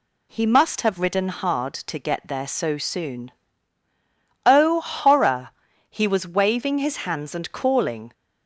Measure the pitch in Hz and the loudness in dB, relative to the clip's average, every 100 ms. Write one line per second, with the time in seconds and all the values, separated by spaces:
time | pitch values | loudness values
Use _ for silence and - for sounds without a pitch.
0 | _ _ _ - 220 247 330 - 226 175 | _ _ _ -2 4 4 2 0 -4 0
1 | 180 190 185 - 185 135 131 - - 147 | -2 0 -2 -4 -2 -2 -4 -8 -10 -8
2 | 151 143 - 135 143 - 165 147 - 185 | -4 -6 -4 -6 -6 -4 -4 -4 -6 -6
3 | 160 123 120 _ _ _ _ _ _ _ | -6 -8 -12 _ _ _ _ _ _ _
4 | _ _ _ _ 233 277 311 330 - - | _ _ _ _ 6 6 6 0 -4 2
5 | 277 285 180 127 127 _ _ _ _ - | 4 6 4 0 -6 _ _ _ _ -2
6 | 214 190 175 175 202 240 277 285 285 - | 0 0 0 0 2 0 -2 -2 -4 -4
7 | - 151 151 - - - 262 262 156 113 | -6 -6 -6 -8 -8 -4 0 2 0 -4
8 | 117 _ _ _ | -14 _ _ _